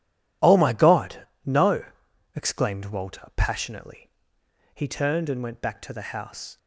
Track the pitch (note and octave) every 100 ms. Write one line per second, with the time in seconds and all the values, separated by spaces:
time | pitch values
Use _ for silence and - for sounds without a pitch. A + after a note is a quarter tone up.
0 | _ _ _ _ D#3+ F#3+ D3 A2+ D#3 F3
1 | F#2 - - _ C#3 C3+ G3 C#3 - _
2 | _ _ _ - - - A#2+ G2 G2+ G#2
3 | F#2+ - - - - A2 - G#2+ - -
4 | _ _ _ _ _ _ _ - C#3+ -
5 | C#3+ D#3+ D#3+ B2+ A#2+ A#2 A2+ - - A#2+
6 | G2 A2 G#2+ - - -